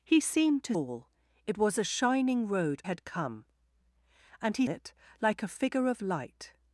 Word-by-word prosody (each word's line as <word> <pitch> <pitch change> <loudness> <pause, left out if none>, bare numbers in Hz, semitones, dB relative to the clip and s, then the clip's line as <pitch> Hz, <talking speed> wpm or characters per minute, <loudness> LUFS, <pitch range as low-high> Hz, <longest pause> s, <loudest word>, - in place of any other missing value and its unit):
He 320 -1 +7
seemed 305 -2 +3
to 240 - -1
all, 125 - -4 0.4
it 215 - -3
was 210 +1 +3
a 220 - +3
shining 250 +3 +2
road 170 -8 -1
had 180 -2 -6
come, 110 -4 -6 1.0
and 225 0 -1
he 260 -1 +4
it - - -8 0.3
like 215 0 +2
a - - -2
figure 260 +5 0
of 245 -3 0
light. 185 -4 -6
215 Hz, 170 wpm, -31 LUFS, 180-260 Hz, 1.0 s, He